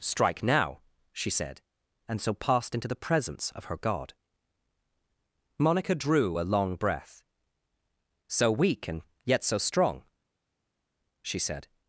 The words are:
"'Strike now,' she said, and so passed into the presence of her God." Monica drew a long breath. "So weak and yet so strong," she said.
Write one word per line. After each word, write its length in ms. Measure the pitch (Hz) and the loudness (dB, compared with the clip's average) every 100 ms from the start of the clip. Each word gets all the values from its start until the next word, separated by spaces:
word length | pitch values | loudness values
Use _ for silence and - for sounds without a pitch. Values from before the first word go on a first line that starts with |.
"'Strike 380 | - - 104 85 | -6 2 2 2
now,' 380 | 110 147 82 65 _ _ _ | 2 2 2 -4 _ _ _
she 160 | - 107 | -6 -4
said, 320 | - 71 67 _ _ _ _ - | -2 -4 -8 _ _ _ _ -6
and 140 | 110 | -4
so 120 | - | -2
passed 400 | 104 - 123 - | -2 2 2 2
into 140 | 123 113 | -6 -4
the 160 | 123 | -6
presence 480 | - 165 123 - - | 0 0 0 -8 -10
of 100 | - | -10
her 120 | - 80 | -8 -4
God." 360 | 113 90 65 _ _ _ _ _ _ _ _ _ _ _ _ _ _ - | -2 -2 -6 _ _ _ _ _ _ _ _ _ _ _ _ _ _ -2
Monica 360 | 151 180 180 | 2 2 0
drew 440 | 165 135 156 104 85 | -2 2 4 4 0
a 140 | 87 | 2
long 240 | 101 95 | 2 2
breath. 480 | 90 104 76 - - _ _ _ _ _ _ _ _ _ _ _ | 0 0 -2 -6 -20 _ _ _ _ _ _ _ _ _ _ _
"So 240 | - 120 | 0 2
weak 380 | 110 190 123 - | 4 2 2 -4
and 140 | 82 - _ | -8 -10 _
yet 200 | - 127 | 0 0
so 120 | - 104 | 2 -2
strong," 460 | - - 160 67 _ _ _ _ _ _ _ _ _ _ _ _ | 0 2 0 0 _ _ _ _ _ _ _ _ _ _ _ _
she 160 | - 92 | -8 -6
said. 260 | - 71 - _ | -4 -6 -12 _